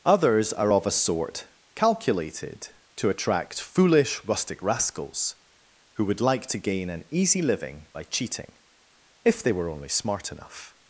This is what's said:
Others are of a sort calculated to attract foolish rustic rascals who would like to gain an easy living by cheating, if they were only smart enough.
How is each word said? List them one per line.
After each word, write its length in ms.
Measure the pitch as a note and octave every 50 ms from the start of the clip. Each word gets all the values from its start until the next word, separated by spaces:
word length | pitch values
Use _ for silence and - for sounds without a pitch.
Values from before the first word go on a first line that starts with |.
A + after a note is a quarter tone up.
| _
Others 480 | D#3 G3 G3 E3 B2+ A2 A2 A2 - -
are 200 | - G#2+ G#2
of 140 | G#2 G2 -
a 60 | G#2
sort 540 | - - - - F2 D#2+ E2 - - - - - _ _ _ _ _
calculated 920 | - G#3+ A3+ A3 - - E3+ G2+ F2+ D#2+ D#2 - - - - - - - - - _ _ _ _
to 140 | - - G#2
attract 500 | F#2 - - A#2 G2 F2 D2+ - - -
foolish 640 | - - - - F#3 F3+ E3 D3+ C3+ - - - -
rustic 400 | - G#2 - - - D#2+ -
rascals 720 | F2+ G2 A2+ A2 - - - - D2 C2+ - - - - - _ _ _ _ _ _ _ _ _ _ _ _
who 80 | - G#2+
would 160 | G2 G2+ G2
like 260 | A#2 C3 C3 A#2+ -
to 120 | - - G#2
gain 300 | - G#2 F#2+ F#2+ F#2 F2+
an 160 | E2+ E2 - _
easy 320 | D3 F3 F#3+ F3+ - F#3
living 460 | E3+ C3+ G#2 D#2 D2+ C2 C#2+ D2 D2+ _ -
by 100 | D#2 D2+
cheating, 540 | - - - B2+ G#2+ - - - - _ _ _ _ _ _ _ _ _ _ _ _ _ _ _
if 180 | A#3 A3+ -
they 120 | - B2+ G#2
were 160 | F2+ E2+ E2+
only 180 | D#2 D2 C#2+ C#2+
smart 440 | - - - A2 G2+ G2+ - -
enough. 440 | - - - - - - - - _ _ _